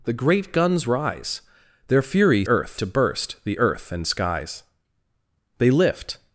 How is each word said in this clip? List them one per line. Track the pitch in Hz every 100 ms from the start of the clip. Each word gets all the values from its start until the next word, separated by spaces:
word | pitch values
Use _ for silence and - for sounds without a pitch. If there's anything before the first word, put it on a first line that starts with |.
The | -
great | 117 131 202 190
guns | 165 180 175 117
rise; | 127 147 82 - - _ _ _ _ -
Their | 131
fury | - 190 202 107 98
earth | 113 - -
to | 98
burst | 139 113 - - -
the | 107 98
earth | 117 - -
and | 85 82
skies! | - 90 82 76 - _ _ _ _ _ _ _ _ _ _
They | 123
lift. | 139 175 - - - _